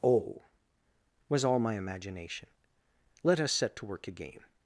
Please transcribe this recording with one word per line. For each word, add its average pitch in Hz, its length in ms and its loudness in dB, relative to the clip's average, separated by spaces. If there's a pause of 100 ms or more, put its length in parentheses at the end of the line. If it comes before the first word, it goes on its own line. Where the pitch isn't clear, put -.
oh!' 123 400 4 (840)
was 139 160 2
all 127 140 4
my 113 160 0
imagination! 92 760 -8 (720)
Let 165 160 4
us 147 120 0
set - 260 0
to - 80 -10
work 98 220 -10
again." 82 320 -12 (260)